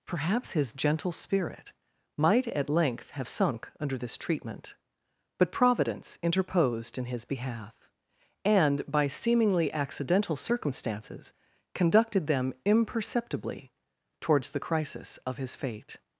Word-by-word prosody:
Perhaps 180 +9 -1
his 145 - 0
gentle 150 +5 +1
spirit 185 +1 -3 0.5
might 205 +12 +4
at 145 -10 -2
length 145 -6 0
have 130 -4 -5
sunk 115 -1 -1
under 140 -3 -2
this 120 -1 -4
treatment, - - -5 0.6
but 180 0 +4
providence 250 +2 +2
interposed 170 -10 +1
in 125 - -3
his 120 -1 -5
behalf; 120 -4 -7 0.5
and, 160 -9 +4
by 150 0 +2
seemingly 200 - +2
accidental 155 +5 0
circumstances, 130 - -3 0.4
conducted 195 0 +4
them 130 -4 +1
imperceptibly 230 +2 0 0.5
towards 145 -5 +2
the - - -3
crisis 160 -3 -3
of 130 -1 -4
his 130 -2 -4
fate. 115 -6 -7
150 Hz, 120 wpm, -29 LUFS, 130-190 Hz, 0.6 s, might